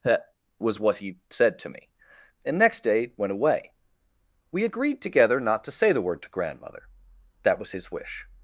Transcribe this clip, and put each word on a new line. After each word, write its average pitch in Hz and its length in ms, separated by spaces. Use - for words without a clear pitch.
That - 300
was 104 200
what 107 180
he 95 200
said 113 300
to - 100
me, - 200
and 143 120
next 220 240
day 113 360
went 101 140
away. 110 420
We 196 140
agreed 269 360
together 123 380
not 110 260
to 143 60
say 214 200
the 135 100
word 87 220
to - 60
grandmother: 78 540
that 92 160
was 104 140
his 92 200
wish. - 340